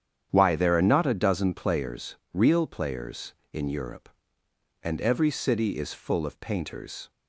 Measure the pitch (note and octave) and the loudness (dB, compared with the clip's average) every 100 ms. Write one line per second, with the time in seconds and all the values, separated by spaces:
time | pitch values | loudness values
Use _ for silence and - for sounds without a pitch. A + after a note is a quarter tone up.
0 | _ _ _ F#2+ F#2+ D#2+ F2 E2+ F#2+ D3 | _ _ _ 4 6 4 4 4 4 4
1 | D#3+ G2+ G2 F#2 F#2+ F2 G2+ D#2+ C2 A#1+ | 2 0 0 2 0 0 -2 -2 -2 -8
2 | - - _ F#2 B2 E3+ D#3+ - D2+ B1+ | -12 -18 _ 2 4 4 -2 -4 -4 -4
3 | A#1+ - - _ _ - C#2+ C#2+ B1 G#1+ | -8 -12 -14 _ _ -4 -4 -4 -6 -10
4 | - _ _ _ _ _ _ _ E2+ E2 | -20 _ _ _ _ _ _ _ -6 -2
5 | A2+ B2 D#3 - - A2+ A2 C#2+ D2 - | 0 2 0 0 0 0 0 -2 -6 -8
6 | - F2+ D2+ - - G2+ D#2 A1+ G#1+ - | -4 -2 -2 -8 -4 -4 -4 -10 -12 -14
7 | - _ | -16 _